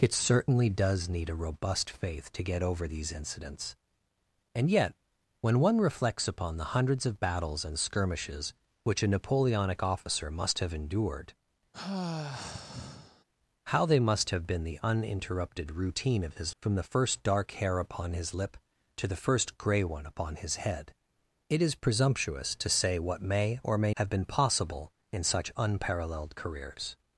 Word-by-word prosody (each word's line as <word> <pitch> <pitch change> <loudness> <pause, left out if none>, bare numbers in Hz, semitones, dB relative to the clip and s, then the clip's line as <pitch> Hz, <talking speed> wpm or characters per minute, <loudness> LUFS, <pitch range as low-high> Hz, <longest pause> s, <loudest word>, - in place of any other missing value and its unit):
It - - +6
certainly 125 -1 +5
does 95 -2 +2
need 85 -2 -3
a 80 - -3
robust 80 -2 -1
faith - - -7
to - - -5
get 90 0 -2
over 90 -2 -1
these 80 0 -5
incidents. 75 -2 -7 0.8
And 120 +5 +3
yet, 200 +3 +4 0.5
when 120 +2 +4
one 205 +9 +6
reflects 130 - +2
upon 80 -1 -4
the 80 - -5
hundreds 130 +1 +3
of 110 -5 -1
battles 85 -4 -1
and 75 +1 -8
skirmishes 85 -5 -1 0.3
which - - +1
a - - +5
Napoleonic 100 -2 +2
officer 95 -5 -1
must 80 +2 +1
have 90 -3 -1
endured, 85 +7 -3 2.3
how - - +4
they 150 -5 +7
must 110 -5 +3
have 90 -3 -1
been 85 -1 -2
the 80 -2 -7
uninterrupted 95 -7 -2
routine 95 - 0
of 80 - -9
his 85 +2 -4
from 105 -3 0
the 90 - -1
first 125 +1 +1
dark 100 -1 +2
hair 95 -3 0
upon 85 -2 -5
his 85 0 -4
lip 95 +2 -4 0.4
to - - -1
the - - -3
first - - +2
grey 100 -2 +2
one 75 -3 -7
upon 75 - -6
his - - -2
head, - - -5 0.5
it 155 +3 +2
is 160 -5 +4
presumptuous 130 0 +2
to - - -2
say 90 -2 +4
what 90 +3 -3
may 105 +6 +1
or 110 - +1
may 105 0 +3
have 105 - 0
been 95 -2 0
possible - - +1 0.2
in - - -4
such - - +2
unparalleled 85 -7 -2
careers. 70 -5 -7
95 Hz, 160 wpm, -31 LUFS, 85-110 Hz, 2.3 s, they